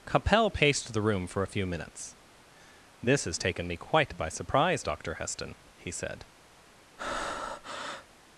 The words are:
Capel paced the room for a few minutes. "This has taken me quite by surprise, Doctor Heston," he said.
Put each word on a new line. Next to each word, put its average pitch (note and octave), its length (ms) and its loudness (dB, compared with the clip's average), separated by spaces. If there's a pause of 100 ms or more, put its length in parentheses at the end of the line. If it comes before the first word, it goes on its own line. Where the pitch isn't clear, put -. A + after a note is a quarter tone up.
Capel G#3 440 4
paced - 420 4
the A2 100 2
room G2+ 260 2
for G2 160 0
a F#2 100 -4
few G2 140 0
minutes. - 480 -8 (880)
"This C3 220 4
has F2 120 -2
taken F2 300 -2
me F2 100 -4
quite - 400 0
by D#2+ 120 -2
surprise, D3 520 2
Doctor D#2 340 -4
Heston," - 380 -8 (220)
he - 160 -10
said. - 340 -8 (2000)